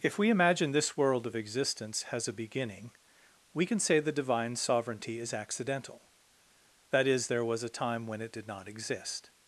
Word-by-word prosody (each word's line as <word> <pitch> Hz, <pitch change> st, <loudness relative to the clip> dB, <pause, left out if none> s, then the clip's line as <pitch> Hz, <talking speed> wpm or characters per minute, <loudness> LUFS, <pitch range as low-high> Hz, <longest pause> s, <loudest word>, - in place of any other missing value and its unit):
If -, -, +1 dB
we 210 Hz, +3 st, +5 dB
imagine 175 Hz, -6 st, +5 dB
this 150 Hz, +1 st, +2 dB
world 130 Hz, -4 st, +3 dB
of 115 Hz, -, -8 dB
existence 110 Hz, -1 st, -2 dB
has 120 Hz, -2 st, -2 dB
a -, -, -4 dB
beginning 115 Hz, -2 st, -6 dB, 0.6 s
we 175 Hz, +4 st, +2 dB
can 210 Hz, +1 st, 0 dB
say 155 Hz, -, +6 dB
the 155 Hz, 0 st, -1 dB
divine 120 Hz, -5 st, 0 dB
sovereignty 120 Hz, -2 st, -1 dB
is 115 Hz, -1 st, -6 dB
accidental, 125 Hz, +5 st, -5 dB, 0.9 s
that 135 Hz, -1 st, +5 dB
is 130 Hz, -3 st, +3 dB
there 120 Hz, -1 st, +1 dB
was 115 Hz, +1 st, -1 dB
a -, -, -4 dB
time 115 Hz, 0 st, -3 dB
when 110 Hz, 0 st, -7 dB
it 115 Hz, 0 st, -8 dB
did 110 Hz, -1 st, -11 dB
not 100 Hz, -2 st, -10 dB
exist. 110 Hz, +2 st, -6 dB
120 Hz, 185 wpm, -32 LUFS, 115-135 Hz, 0.9 s, say